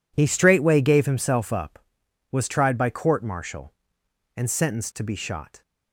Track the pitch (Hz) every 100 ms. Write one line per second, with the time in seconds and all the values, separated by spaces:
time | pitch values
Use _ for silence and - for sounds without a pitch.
0 | _ - 147 - 180 190 156 151 131 147
1 | 143 131 - 123 107 101 78 _ _ _
2 | _ _ _ 131 - - 135 120 123 -
3 | 160 143 113 87 - 78 67 _ _ _
4 | _ _ _ - 123 - 160 113 - -
5 | 107 101 - 82 71 - _ _ _